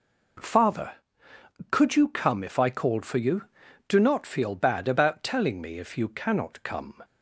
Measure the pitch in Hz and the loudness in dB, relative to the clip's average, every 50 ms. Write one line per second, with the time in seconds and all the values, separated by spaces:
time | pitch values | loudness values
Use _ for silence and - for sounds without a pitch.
0 | _ _ _ _ _ _ _ - - - - 220 233 208 - 82 71 - - _ | _ _ _ _ _ _ _ -16 -16 2 2 4 4 4 0 -2 -10 -12 -12 _
1 | _ _ _ _ _ - - - - - _ _ - _ - - 294 - - 294 | _ _ _ _ _ -20 -20 -20 -20 -20 _ _ -8 _ 2 2 2 4 4 2
2 | 294 294 _ - - - 120 101 95 - - - 127 127 127 - - 131 113 110 | 2 2 _ 0 0 0 0 0 -6 -2 0 2 2 2 0 -2 -2 0 0 -2
3 | 101 - - 127 113 127 170 208 - _ _ _ - - - _ _ _ - 196 | -4 -4 -4 0 0 0 -2 -2 -6 _ _ _ -20 -20 -20 _ _ _ 4 4
4 | 208 269 294 233 - - - 143 120 104 101 95 - 135 113 92 95 127 127 143 | 6 4 2 0 -4 -6 -4 -2 -2 -2 0 2 2 2 2 0 -2 0 2 4
5 | 151 156 - _ - - - 262 214 143 101 90 82 82 82 87 90 - - 131 | 2 2 0 _ -8 -4 -2 0 0 0 -2 -4 -8 -10 -10 -10 -12 -8 -4 -4
6 | 113 110 - - - 220 220 175 90 - - - _ - - 78 - - - - | -4 -4 -4 -6 -2 -2 0 0 -2 -4 -10 -14 _ -8 -8 -8 -8 -10 -16 -20
7 | - _ _ _ | -20 _ _ _